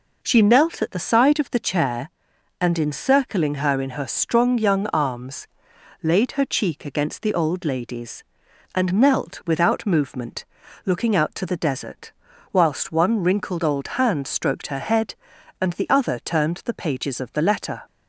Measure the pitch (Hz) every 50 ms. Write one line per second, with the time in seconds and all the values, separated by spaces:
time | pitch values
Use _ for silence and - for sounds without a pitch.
0 | _ _ _ _ _ - - 233 208 208 233 262 311 339 - - - - - 180
1 | - - - 226 254 285 294 - 277 - - 240 - - - 185 147 127 120 120
2 | 139 - _ _ _ _ _ _ _ _ _ _ 180 175 170 165 151 151 143 -
3 | - - 262 285 262 _ - 185 156 147 147 135 143 147 139 135 135 135 - 143
4 | 135 - - - - - - 233 240 247 247 233 214 202 196 190 196 - - 156
5 | 147 135 123 120 123 131 - - - _ _ _ _ _ _ _ - - - _
6 | - 160 165 196 247 - - - 277 - - - 220 180 151 _ - 147 _ -
7 | 147 156 - - - 214 - 175 160 156 175 180 - 151 131 127 120 - 123 120
8 | 120 - - - _ _ _ _ _ _ _ _ _ _ - 185 185 180 180 208
9 | 254 285 262 147 - - - - _ - 160 156 170 190 233 - - 214 180 156
10 | 143 - - 127 120 120 - - - _ _ _ _ - - - _ 196 180 -
11 | - 226 214 175 151 - _ - 190 165 185 170 - 147 135 - - - - _
12 | - - _ _ _ _ - - _ _ - 190 170 151 143 - - - 160 160
13 | 170 202 233 214 170 175 190 208 - - 185 165 170 156 143 139 135 - - -
14 | 262 240 180 143 135 - - - - 151 135 - - - 143 135 - - 226 226
15 | 220 - - _ _ _ - - - - _ _ 190 180 170 - 202 - 262 277
16 | 254 - 131 120 _ - 175 160 151 156 175 - - - - - - 170 135 127
17 | - 143 127 - 131 117 _ 151 156 196 214 - - - 127 113 - _ _ _
18 | _